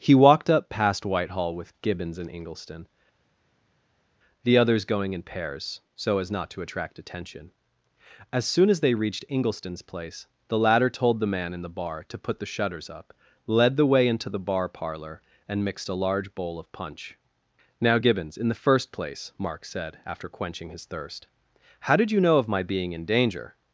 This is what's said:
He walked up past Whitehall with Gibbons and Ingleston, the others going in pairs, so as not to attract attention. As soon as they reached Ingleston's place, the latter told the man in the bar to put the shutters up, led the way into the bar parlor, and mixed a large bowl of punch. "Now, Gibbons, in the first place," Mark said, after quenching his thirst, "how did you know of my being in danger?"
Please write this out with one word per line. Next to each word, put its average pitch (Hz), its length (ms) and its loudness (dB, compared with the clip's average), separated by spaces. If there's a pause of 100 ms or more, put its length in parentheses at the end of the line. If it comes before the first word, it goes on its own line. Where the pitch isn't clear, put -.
He 139 120 8
walked 139 340 8
up 160 180 2
past 104 380 0
Whitehall 90 500 -2
with 85 280 -12
Gibbons 87 340 -4
and 87 100 -8
Ingleston, 82 600 -14 (1600)
the 120 120 6
others 113 300 4
going 98 260 -2
in 87 100 -6
pairs, 76 600 -10 (120)
so 101 260 0
as 92 120 -6
not 90 200 -6
to 95 100 -10
attract 85 360 -8
attention. 80 520 -14 (800)
As 127 140 -2
soon 190 240 4
as 180 100 2
they 131 140 4
reached 107 340 -2
Ingleston's 113 540 -4
place, - 440 -14 (220)
the 110 100 0
latter 113 300 6
told 120 320 2
the 107 60 0
man 90 260 -2
in 87 80 -8
the 85 160 -10
bar 82 320 -8
to 107 100 -12
put - 220 -6
the - 60 -6
shutters 87 420 -6
up, 80 240 -16 (340)
led 117 300 4
the 147 100 6
way 131 220 6
into 113 220 -2
the 101 100 -4
bar 92 300 -2
parlor, 78 500 -10 (300)
and 101 160 -2
mixed - 240 -6
a 95 140 -2
large 95 300 -2
bowl 85 240 -8
of - 140 -16
punch. - 460 -14 (600)
"Now, 117 200 4
Gibbons, 104 420 0
in 117 100 -2
the 113 140 -2
first 135 300 2
place," 73 440 -10
Mark 85 300 -8
said, 80 400 -10
after 85 240 -10
quenching 85 400 -10
his 85 160 -16
thirst, - 400 -12 (560)
"how 139 140 2
did 214 160 2
you 208 80 2
know 165 180 6
of 113 100 2
my 98 140 0
being 90 300 -2
in 82 120 -6
danger?" 104 520 0 (180)